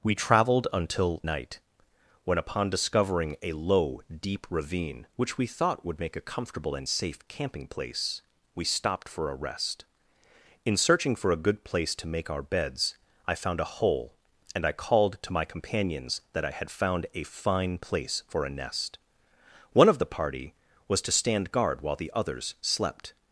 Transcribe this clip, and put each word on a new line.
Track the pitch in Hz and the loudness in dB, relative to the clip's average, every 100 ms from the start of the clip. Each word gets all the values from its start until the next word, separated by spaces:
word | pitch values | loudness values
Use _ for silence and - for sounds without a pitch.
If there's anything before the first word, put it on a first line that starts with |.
We | 107 | 0
traveled | 101 - 113 120 127 123 | 0 6 6 8 4 2
until | 95 82 - 90 85 80 | 0 0 2 2 0 -2
night; | 76 62 - _ _ _ _ _ _ | -4 -6 -14 _ _ _ _ _ _
when | - 87 | 0 0
upon | - 107 101 | 0 0 0
discovering | 92 - 110 98 90 78 73 | 0 2 2 4 2 0 -4
a | 87 | -6
low, | 78 85 98 76 64 - 78 | -4 4 4 4 -4 -12 -8
deep | 98 98 - | -4 -6 -4
ravine | 85 73 90 80 62 - - | -4 -2 -2 -2 -6 -12 -4
which | 123 - | -4 -2
we | 123 | -4
thought | - 180 143 | 0 0 0
would | 87 80 | -6 -4
make | 82 | -4
a | - - | -6 -8
comfortable | - - - 73 69 | -8 -6 -6 -4 -4
and | - | -4
safe | - 87 - - | -4 -4 -8 -16
camping | - 143 73 67 | -8 -6 -6 -10
place, | - 64 - - - _ _ _ | -8 -8 -6 -6 -8 _ _ _
we | - | -6
stopped | 82 - 107 92 - | -2 0 -2 -2 -6
for | - 78 | -4 -4
a | |
rest. | 69 69 - - - - _ _ _ _ - - _ - | -4 -6 -4 -6 -6 -16 _ _ _ _ -20 -20 _ 0
In | 101 | 2
searching | - 170 143 | 4 4 4
for | 113 98 | 2 2
a | 82 | 4
good | 90 107 | 2 0
place | - 90 80 | -2 -2 -2
to | - 82 | -4 -4
make | 82 - | -4 -2
our | 73 | -6
beds, | 71 92 71 65 - - _ _ | -2 -2 -2 -2 -4 -4 _ _
I | - | -4
found | 87 95 82 | -2 -2 -2
a | 78 - | -4 2
hole, | 107 67 60 _ _ _ - | 2 2 -4 _ _ _ -8
and | - 80 | -2 0
I | |
called | - - 113 104 85 | -2 2 4 4 0
to | - | -4
my | 90 | -2
companions | 80 85 - 110 98 73 64 - _ | -2 -6 -4 0 0 -2 -6 -8 _
that | 80 | -4
I | 76 | -4
had | - - | -6 -10
found | - 95 90 85 | -2 0 0 -2
a | 87 | -8
fine | 73 - 104 92 92 87 | -10 -2 0 2 0 -4
place | - 87 64 - - | -2 -4 -2 -8 -4
for | 80 | -4
a | 69 | -4
nest. | 69 65 - - - _ _ _ _ - - - | -6 -6 -6 -8 -10 _ _ _ _ -20 -20 2
One | 110 190 | 8 8
of | 143 | 8
the | |
party | - - 76 65 65 _ _ _ - | 0 0 -4 -4 -10 _ _ _ -2
was | 98 | 0
to | - | 2
stand | - 120 107 90 | 0 2 0 0
guard | 127 98 65 | 2 2 0
while | 73 71 | -2 -2
the | 82 | -2
others | - - 64 - - | -2 -2 -4 -8 -6
slept. | - - 92 - - _ _ | -4 0 -2 -4 -20 _ _